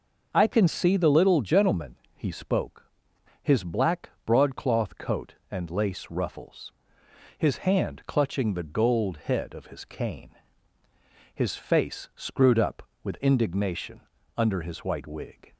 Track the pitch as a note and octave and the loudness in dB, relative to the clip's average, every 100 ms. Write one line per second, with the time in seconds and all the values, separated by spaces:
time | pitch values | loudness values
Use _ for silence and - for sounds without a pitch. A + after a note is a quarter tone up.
0 | _ _ _ E3 G#3+ A#3+ F3+ - F3+ F#3+ | _ _ _ 2 4 6 4 4 2 4
1 | D#3+ D3 F#3+ E3+ G2+ F3+ G#3 F#2 C#2+ - | 4 6 6 2 4 2 4 0 -4 -14
2 | _ _ G2+ - - A2 B1 - _ _ | _ _ -6 -6 -2 -2 -2 -12 _ _
3 | _ _ _ _ - C3 F#2+ F#2+ C#3+ F3 | _ _ _ _ 0 2 2 0 0 -2
4 | - _ - A#2+ C#3+ - C3+ A#2 A2 - | -10 _ 0 2 2 0 0 0 -2 -6
5 | - F#2+ B1 _ _ F#2+ E2+ F2+ G#2+ F2+ | -4 -4 -6 _ _ -8 -4 -2 -2 -4
6 | - E2 F2 - - - - _ _ _ | -8 -4 -4 -6 -16 -18 -20 _ _ _
7 | _ - - _ D#3 - F#3 G3 G2 D2 | _ -20 -20 _ -2 0 0 0 0 -6
8 | - - C#3+ - A2+ F2+ D#2 F#2 A#2 A#2+ | -4 -2 -2 0 -2 -2 -4 0 2 2
9 | G2+ E2+ - A#2+ C#2 D2+ - - - - | -2 -4 -4 -4 -4 -12 -14 -18 -18 -8
10 | A#2 D#2+ A#1 _ _ _ _ _ _ _ | -8 -8 -16 _ _ _ _ _ _ _
11 | _ _ _ - A2+ - - E3 D2+ - | _ _ _ -4 -4 -4 0 0 0 -8
12 | - - - - C3 A2+ E2+ - - _ | -18 -16 -12 2 4 4 0 -4 -20 _
13 | G#2 F2 C3+ C3 G#2+ F#2 G2+ F2 - - | -10 -2 2 2 2 -2 -4 -4 -10 -16
14 | _ _ _ - A2+ F#2+ E2 D#2+ F#2 D#2 | _ _ _ -2 0 0 -4 -6 -4 -4
15 | D2 D2+ C#2 - - | -6 -10 -10 -14 -20